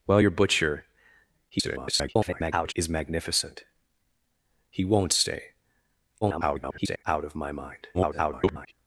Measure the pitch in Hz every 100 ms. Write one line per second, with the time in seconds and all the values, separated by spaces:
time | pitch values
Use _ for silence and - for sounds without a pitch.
0 | - 101 104 90 98 - 78 73 - _
1 | _ _ _ _ _ - - - 67 -
2 | 69 110 - - 82 85 80 - 85 80
3 | 78 82 87 - 71 - - _ _ _
4 | _ _ _ _ _ _ _ - 92 104
5 | 90 - 85 - - _ _ _ _ _
6 | _ _ 104 78 78 71 69 - - -
7 | - 78 76 80 71 73 69 - - 92
8 | 80 76 78 73 78 73 - _